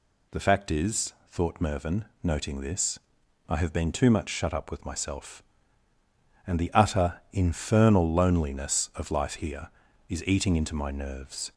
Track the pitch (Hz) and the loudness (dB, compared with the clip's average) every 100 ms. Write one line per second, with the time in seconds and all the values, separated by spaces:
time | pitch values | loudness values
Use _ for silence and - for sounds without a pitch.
0 | _ _ _ 92 - 98 - 78 95 110 | _ _ _ -2 2 2 2 0 0 -2
1 | - _ _ - 85 - 80 73 80 95 | -6 _ _ -4 -4 -2 -4 -2 -4 -4
2 | 110 _ 87 76 78 69 69 92 - - | -6 _ -4 -2 -4 -8 -8 -4 -6 -6
3 | _ _ _ _ - 76 85 85 82 - | _ _ _ _ -6 -2 0 0 -2 4
4 | 127 107 - - 85 78 - - 73 69 | 4 4 0 -4 -4 -4 -8 -12 -10 -10
5 | - 69 - - _ _ _ _ _ _ | -8 -10 -12 -20 _ _ _ _ _ _
6 | _ _ _ _ - 87 85 107 104 101 | _ _ _ _ -4 -2 2 4 4 4
7 | 87 - _ 98 90 - - 110 110 101 | 0 -2 _ 0 0 0 2 6 8 6
8 | 82 82 90 87 73 67 69 - - - | 4 4 4 4 0 -4 -4 -4 -4 -8
9 | 82 76 71 - 82 71 85 _ _ _ | -4 -4 -4 -6 -8 -8 -14 _ _ _
10 | _ 85 90 95 - 82 78 80 71 69 | _ -6 0 2 4 2 0 -4 -4 -6
11 | 69 67 65 - - | -8 -10 -12 -12 -12